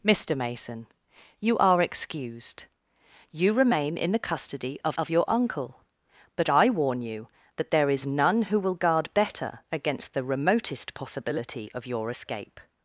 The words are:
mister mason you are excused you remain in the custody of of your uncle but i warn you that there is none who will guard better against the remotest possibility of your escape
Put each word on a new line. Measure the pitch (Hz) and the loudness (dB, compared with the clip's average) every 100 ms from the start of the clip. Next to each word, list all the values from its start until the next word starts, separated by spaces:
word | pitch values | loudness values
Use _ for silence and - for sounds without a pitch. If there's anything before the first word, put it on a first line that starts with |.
mister | 208 208 - | 4 2 2
mason | 139 120 120 - 117 117 _ _ - - _ | -2 -2 -6 -8 -10 -14 _ _ -20 -20 _
you | 220 240 | 0 4
are | 190 175 | 6 6
excused | 175 - - 156 123 117 - - - _ _ _ _ - _ | 2 -2 -6 -6 -8 -8 -8 -10 -14 _ _ _ _ -20 _
you | 151 185 | 0 2
remain | 220 262 165 147 165 | 6 4 4 0 -2
in | 180 | 0
the | 220 | 0
custody | - 156 - 139 127 143 | 0 -4 -4 -6 -6 -4
of | 156 151 | -4 -2
of | 160 | 0
your | 165 - | 2 2
uncle | 240 240 151 123 - _ _ _ _ _ | 0 0 -2 -8 -12 _ _ _ _ _
but | - 160 | -2 2
i | 143 220 | 6 4
warn | 202 139 123 | 4 0 0
you | 117 110 110 _ _ - | -4 -8 -12 _ _ -8
that | 156 | 0
there | 160 143 | 2 4
is | 139 | 2
none | 135 143 151 220 | 0 2 2 2
who | 208 208 | 2 0
will | 190 | 0
guard | 180 175 160 156 | 0 2 2 2
better | - 208 - 127 - _ | 0 0 -2 -8 -10 _
against | 151 151 135 - | -4 -2 -4 -4
the | 143 | -6
remotest | 127 135 156 220 - 147 - | -2 0 2 2 0 -6 -8
possibility | - 135 139 - 135 117 123 107 | -10 -8 -6 -4 -4 -6 -10 -10
of | 123 123 | -10 -6
your | 120 110 | -6 -4
escape | 123 - 110 98 - _ _ | -6 -8 -10 -10 -20 _ _